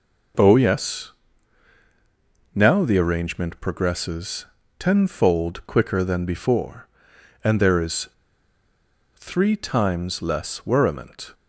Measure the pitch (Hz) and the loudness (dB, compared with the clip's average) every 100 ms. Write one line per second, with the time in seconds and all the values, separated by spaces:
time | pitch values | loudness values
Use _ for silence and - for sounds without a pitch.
0 | _ _ _ - 98 127 117 104 - - | _ _ _ 4 6 8 4 0 -4 -12
1 | - _ _ _ _ _ _ _ _ _ | -14 _ _ _ _ _ _ _ _ _
2 | _ _ _ _ _ 98 107 196 147 95 | _ _ _ _ _ 2 4 4 2 2
3 | 82 85 85 - 87 - - 85 90 85 | 2 -2 -4 -4 -6 -6 -8 -2 -2 -2
4 | - 82 95 - - _ _ _ 180 202 | -8 -8 -10 -14 -16 _ _ _ 0 2
5 | 196 - 98 85 85 90 - 117 - 95 | 0 2 2 2 -2 -8 -2 -2 0 -2
6 | 92 90 90 85 - 117 71 - - _ | -2 -2 -4 -4 -2 -2 -2 -14 -20 _
7 | _ - - _ 110 107 95 90 85 - | _ -20 -20 _ -2 2 2 2 -2 -6
8 | - _ _ _ _ _ _ _ _ _ | -10 _ _ _ _ _ _ _ _ _
9 | _ _ - 175 208 208 - 127 101 87 | _ _ -8 0 0 0 -2 0 0 -2
10 | 87 - 85 76 - - - 127 110 69 | -6 -6 -4 -4 -6 -12 -2 0 0 -2
11 | 62 - - - | -14 -20 -20 -20